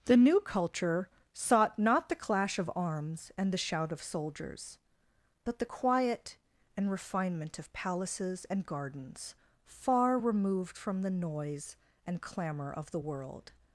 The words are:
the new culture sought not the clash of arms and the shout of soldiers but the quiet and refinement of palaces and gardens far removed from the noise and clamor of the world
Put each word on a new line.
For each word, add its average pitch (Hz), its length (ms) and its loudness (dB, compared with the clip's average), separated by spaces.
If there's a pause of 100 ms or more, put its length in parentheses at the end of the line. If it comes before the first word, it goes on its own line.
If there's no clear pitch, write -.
the 247 120 8
new 285 220 10
culture 175 680 0 (240)
sought - 440 4
not 226 320 4
the 339 60 0
clash 196 420 0
of 175 180 -2
arms 160 640 -4
and 190 140 0
the 185 60 0
shout 160 340 -2
of 156 100 -6
soldiers - 800 -8 (640)
but 240 160 -6
the 240 60 2
quiet 254 760 0 (400)
and 196 120 0
refinement 180 720 -4
of - 140 -16
palaces 185 720 -4
and 196 200 -2
gardens 139 680 -8 (300)
far 254 520 2
removed 196 640 0
from 190 240 -4
the 190 80 -2
noise 151 680 -4 (300)
and 175 160 -6
clamor 147 500 -6
of 156 200 -8
the 170 80 -4
world 139 540 -8 (240)